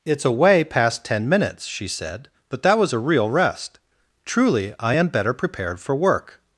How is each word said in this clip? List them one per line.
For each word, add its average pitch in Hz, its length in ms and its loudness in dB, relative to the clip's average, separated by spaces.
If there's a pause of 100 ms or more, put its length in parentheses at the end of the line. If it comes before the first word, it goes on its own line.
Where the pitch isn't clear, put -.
"It's 147 200 -2
away 160 380 4
past 120 420 0
ten 110 240 -2
minutes," 151 360 0
she - 220 -10
said, 87 420 -10 (200)
"but 131 140 -8
that 202 140 6
was 190 160 0
a 120 60 -2
real 123 300 0
rest. - 500 -2 (460)
Truly, 135 540 0
I 117 160 0
am 165 160 2
better 113 240 0
prepared 90 480 -6
for 139 140 -2
work." 156 460 -2 (160)